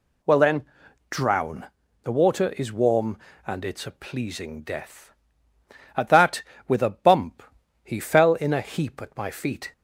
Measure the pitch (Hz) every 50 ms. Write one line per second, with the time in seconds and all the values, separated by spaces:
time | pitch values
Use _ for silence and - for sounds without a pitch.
0 | _ _ _ _ _ - 151 143 147 147 156 147 - _ _ _ - - _ _
1 | _ _ - - 131 113 101 92 80 80 80 85 - - _ _ _ _ _ _
2 | _ - 117 139 165 185 - - 190 - - - 135 113 107 104 123 120 117 113
3 | 110 110 98 - - - - _ _ - 95 92 98 98 90 - - 110 _ _
4 | - - - 131 120 101 90 - 87 78 78 78 76 - 92 76 76 - - -
5 | - _ _ _ _ _ _ _ _ _ _ _ _ _ - - - _ _ -
6 | 123 - 156 165 175 170 - - - - - - _ - 131 110 123 110 98 _
7 | _ 175 185 151 92 82 _ - - _ _ _ _ _ _ _ _ - 123 104
8 | - - - 156 160 165 165 - 151 147 147 135 - - - - 156 - _ -
9 | 110 - _ - 104 95 - - - 143 110 - - - _ _